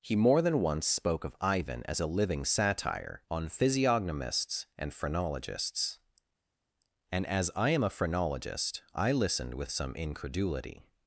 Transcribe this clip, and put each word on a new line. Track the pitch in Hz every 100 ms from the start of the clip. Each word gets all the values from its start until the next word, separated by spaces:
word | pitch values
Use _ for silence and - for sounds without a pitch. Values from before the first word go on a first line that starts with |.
He | -
more | 107 117 147
than | 170 151
once | 82 76 -
spoke | - 87 80
of | - -
Ivan | 95 95 78 60
as | - 78
a | 78
living | 90 101 76
satire | 69 - 101 101 - - - - _
on | 82 82
physiognomists | - 131 135 131 117 90 73 65 - - - - -
and | 73
phrenologists; | - 73 82 87 69 - 50 - - - - _ _ _ _ _ _ _ _ _ _ _
and | 90 95
as | 95 87 -
I | 120
am | 160
a | 104
phrenologist, | - 85 87 85 67 - - - - _
I | - 107
listened | 139 95 - 62 62
with | 69
some | - 65 64
incredulity. | 80 73 69 85 98 67 - 50 - _